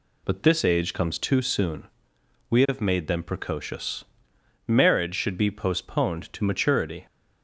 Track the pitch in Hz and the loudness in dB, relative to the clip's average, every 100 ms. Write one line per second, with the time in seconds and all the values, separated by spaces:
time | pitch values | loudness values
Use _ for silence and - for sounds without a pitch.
0 | _ _ - 92 156 165 90 87 87 - | _ _ -4 2 2 4 2 2 0 -2
1 | 85 - - 131 123 - 90 76 - _ | -2 -2 0 0 0 0 0 -2 -12 _
2 | _ _ _ _ _ 117 135 131 101 92 | _ _ _ _ _ 2 2 2 0 0
3 | 78 85 85 87 - 78 - - - - | 0 -2 -2 -6 -4 -6 -6 -8 -8 -10
4 | - _ _ _ _ _ - 113 175 120 | -14 _ _ _ _ _ 0 4 4 2
5 | 87 90 107 92 104 - 95 90 - - | 0 -2 -4 0 0 0 -2 -2 -4 -2
6 | 117 82 - - 101 98 - 131 78 85 | 0 -2 -8 -2 -2 0 0 0 -2 -8
7 | - _ _ _ | -14 _ _ _